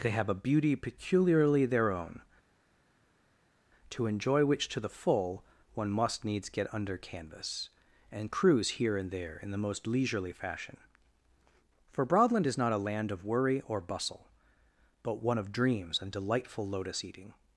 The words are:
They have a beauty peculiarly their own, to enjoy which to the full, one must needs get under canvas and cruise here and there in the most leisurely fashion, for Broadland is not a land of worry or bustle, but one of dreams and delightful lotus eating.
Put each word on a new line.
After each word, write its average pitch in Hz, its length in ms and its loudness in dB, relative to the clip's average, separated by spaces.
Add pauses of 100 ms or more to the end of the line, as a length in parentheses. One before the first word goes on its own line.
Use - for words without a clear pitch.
They 117 80 2
have 107 200 0
a 98 120 -2
beauty 147 340 2
peculiarly 151 920 4
their 113 240 4
own, 85 320 -6 (1700)
to - 160 -4
enjoy 127 400 2
which 143 240 2
to - 120 -4
the 107 80 -4
full, 98 540 0 (300)
one 104 180 -2
must 113 340 0
needs 104 260 -4
get 101 220 -2
under 101 260 -4
canvas - 720 -12 (400)
and 107 200 -6
cruise 143 460 4
here 110 180 2
and 95 140 -2
there 87 280 -6
in 101 140 -10
the 98 60 -4
most 101 300 -4
leisurely 113 440 -2
fashion, - 460 -10 (1120)
for 143 160 -2
Broadland 208 400 4
is 135 140 0
not 117 140 4
a 107 40 2
land 104 340 -2
of 92 140 -6
worry 131 400 2
or 104 160 -2
bustle, 87 460 -8 (760)
but 110 220 -4
one 117 160 2
of 101 120 -4
dreams 104 520 0
and 95 100 -8
delightful 104 560 -2
lotus 95 340 -4
eating. 92 300 -16 (240)